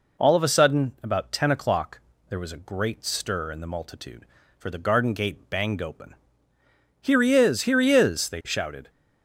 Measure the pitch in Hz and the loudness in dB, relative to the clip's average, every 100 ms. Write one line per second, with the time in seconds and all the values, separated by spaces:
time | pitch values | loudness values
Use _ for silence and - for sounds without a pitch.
0 | _ _ 135 170 160 - 147 143 135 - | _ _ 2 4 2 4 4 4 -2 -6
1 | 110 98 - - 147 139 - 87 78 - | -4 -4 -4 -4 -2 0 0 -2 -2 -14
2 | _ _ _ 95 85 80 92 95 110 - | _ _ _ -10 -8 -14 -12 -4 -4 -4
3 | - - - 92 80 78 85 87 80 - | -8 -8 -4 -6 -6 -10 -8 -10 -10 -16
4 | 67 58 - _ _ _ 98 87 98 113 | -18 -18 -20 _ _ _ -12 -6 0 2
5 | 120 104 104 82 _ 95 107 101 82 - | 0 -2 -4 -4 _ -4 -2 -4 -6 -10
6 | - - _ _ _ _ _ _ _ _ | -20 -20 _ _ _ _ _ _ _ _
7 | - 269 247 269 233 113 - 254 262 277 | 0 2 4 6 4 2 0 2 4 6
8 | 143 78 - 85 - - 80 71 67 _ | 4 0 -6 -8 -6 -4 -4 -10 -18 _
9 | _ _ | _ _